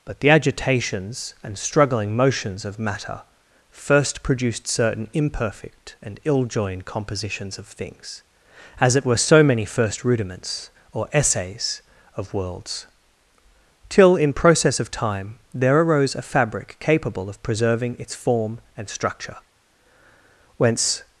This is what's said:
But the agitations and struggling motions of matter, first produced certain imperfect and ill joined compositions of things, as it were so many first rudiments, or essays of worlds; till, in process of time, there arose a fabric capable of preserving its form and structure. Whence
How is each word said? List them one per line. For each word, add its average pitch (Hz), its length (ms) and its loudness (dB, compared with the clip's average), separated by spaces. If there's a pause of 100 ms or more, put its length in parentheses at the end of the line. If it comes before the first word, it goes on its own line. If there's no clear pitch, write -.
But - 160 -10
the 143 80 4
agitations 127 1120 0
and 110 140 -10
struggling 120 580 2
motions 117 500 0
of 104 140 -8
matter, - 420 -6 (480)
first - 540 0
produced 123 440 -2
certain 110 460 -2
imperfect - 880 -6
and 104 220 -14
ill 139 220 2
joined 98 400 -4
compositions 101 720 -8
of 98 100 -16
things, - 560 -14 (560)
as 127 160 4
it 139 100 2
were 120 120 2
so 156 260 8
many 120 220 4
first - 380 -2
rudiments, 110 680 -4 (200)
or 110 220 -6
essays 113 680 -2 (360)
of 104 160 -10
worlds; 92 540 -8 (1040)
till, 185 260 8
in 151 180 2
process 160 460 4
of 120 100 -4
time, 101 480 -6 (160)
there 131 260 4
arose 151 360 2
a 127 80 -8
fabric 110 560 -2
capable 110 500 -2
of - 140 -14
preserving 117 560 0
its - 160 -12
form 113 440 -2 (160)
and 110 140 -12
structure. - 480 -8 (1200)
Whence - 460 0 (160)